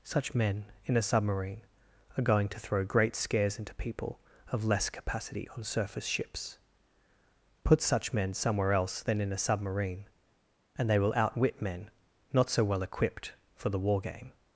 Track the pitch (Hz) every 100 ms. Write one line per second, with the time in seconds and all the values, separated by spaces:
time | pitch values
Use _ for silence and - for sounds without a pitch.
0 | - 151 - 123 107 101 104 - - 120
1 | 104 113 104 98 95 104 - _ _ _
2 | _ - 120 107 101 - - 101 98 117
3 | 110 - - 113 101 - 107 - 120 -
4 | - - _ - - 113 110 101 - -
5 | - 113 - 104 - - 110 113 101 -
6 | - - - - - - _ _ _ _
7 | _ _ _ _ _ _ - 156 - 117
8 | - 113 95 95 120 101 98 98 92 -
9 | - 107 101 95 - 104 101 98 95 92
10 | 101 _ _ _ _ _ _ - 117 104
11 | 101 117 110 - 123 - 101 90 98 _
12 | _ _ _ 131 127 - 104 95 92 -
13 | 110 - - - _ _ 110 98 101 98
14 | 92 80 127 - _